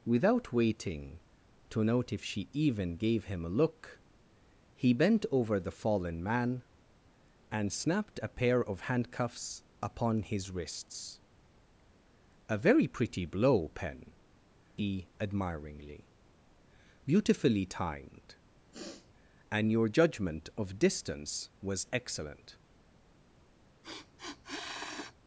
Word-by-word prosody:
Without 195 - +4
waiting 110 - -1 0.5
to 110 - 0
note 120 +2 +2
if 105 - -4
she 100 - -5
even 110 - +1
gave 110 +2 +1
him 90 -5 -6
a - - -6
look, 155 - 0 0.7
he 125 - +4
bent 195 - +5
over 115 -6 +2
the 90 - -6
fallen 90 -6 -1
man 120 +4 0 0.9
and 105 -2 -1
snapped 175 - -1
a - - -2
pair 125 +1 +3
of 100 -4 -6
handcuffs 125 -1 -3 0.2
upon 110 -2 -1
his 95 0 -4
wrists. 90 -5 -8 1.3
"A - - +1
very - - +7
pretty 90 - -2
blow, 75 - +4
Pen," - - -10 0.7
he, 95 -4 -3
admiringly. 75 -8 -6 1.0
"Beautifully 155 - +4
timed, 80 -6 -8 1.1
and 110 0 +2
your 115 0 +4
judgment 105 - +2
of 95 -3 -5
distance 100 - 0
was 95 -3 -2
excellent." 75 -2 -5
110 Hz, 100 wpm, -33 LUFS, 90-125 Hz, 1.3 s, very